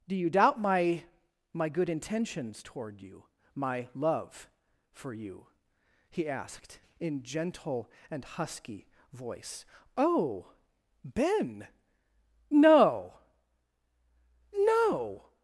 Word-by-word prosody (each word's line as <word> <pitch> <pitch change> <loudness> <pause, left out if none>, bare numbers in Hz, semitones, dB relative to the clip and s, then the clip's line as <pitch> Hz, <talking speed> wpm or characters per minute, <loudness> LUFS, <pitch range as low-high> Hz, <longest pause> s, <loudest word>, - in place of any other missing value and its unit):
"Do 195 - -4
you 175 -3 -1
doubt 205 +8 +5
my 175 -5 +1 0.5
my 160 -1 -2
good 175 +3 -1
intentions 170 - -5
toward 105 -2 -13
you 95 -1 -20 0.3
my 125 -3 -5
love 155 +3 -3 0.4
for 135 -4 -12
you?" 105 -4 -14 0.6
he - - -5
asked, - - -10 0.2
in 150 -5 -5
gentle 145 -2 -6 0.2
and - - -9
husky - - -10 0.2
voice. - - -11 0.3
"Oh, 325 +6 0 0.5
Ben! 415 +5 -2 0.8
No! 295 - +7 1.4
No! 450 +3 +1
170 Hz, 95 wpm, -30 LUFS, -, 1.4 s, No